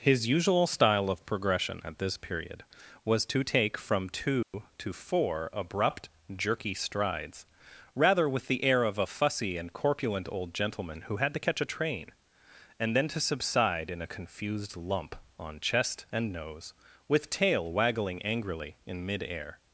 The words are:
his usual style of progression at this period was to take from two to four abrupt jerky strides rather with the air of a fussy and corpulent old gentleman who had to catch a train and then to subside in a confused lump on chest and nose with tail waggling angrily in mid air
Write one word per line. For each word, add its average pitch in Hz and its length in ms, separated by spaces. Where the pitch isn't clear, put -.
his 127 260
usual 175 380
style 104 460
of 92 160
progression 92 560
at 80 160
this 95 180
period - 460
was 110 220
to 131 160
take 110 340
from 95 320
two 123 540
to 95 140
four 90 600
abrupt 101 560
jerky 101 380
strides 87 720
rather 165 340
with 131 200
the 131 160
air 131 200
of 104 140
a 101 80
fussy 107 520
and 85 140
corpulent 117 600
old 92 240
gentleman 92 460
who 104 160
had 139 180
to - 40
catch - 220
a 147 80
train 139 380
and 113 160
then 139 140
to 156 100
subside 101 720
in 85 100
a 80 60
confused 104 680
lump 87 400
on 78 220
chest - 540
and 113 180
nose 80 400
with 151 200
tail 123 400
waggling 101 520
angrily 98 640
in 90 200
mid 101 160
air 82 380